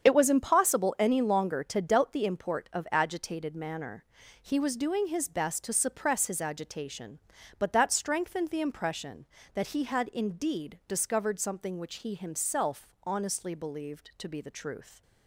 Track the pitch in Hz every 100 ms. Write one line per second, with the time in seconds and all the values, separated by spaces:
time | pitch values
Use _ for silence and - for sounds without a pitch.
0 | - 269 269 277 - 339 370 233 190 -
1 | 214 262 226 196 190 151 - 214 170 220
2 | 269 294 208 185 - 160 - 180 160 156
3 | 160 170 - 165 156 160 156 160 135 107
4 | _ - - - - 277 294 240 294 392
5 | 392 330 - 180 160 - - 220 262 -
6 | 302 269 - 175 156 151 156 160 143 -
7 | 113 143 _ - - - 202 226 269 -
8 | - 302 349 381 339 320 302 - 165 160
9 | 143 90 - - - - 196 294 254 262
10 | 233 - 214 175 311 220 147 - - 190
11 | - 220 208 202 202 190 196 180 170 -
12 | 226 196 175 160 - 294 170 143 - _
13 | 180 202 202 - 180 165 156 147 147 147
14 | - - 175 151 139 - 151 113 - -
15 | _ _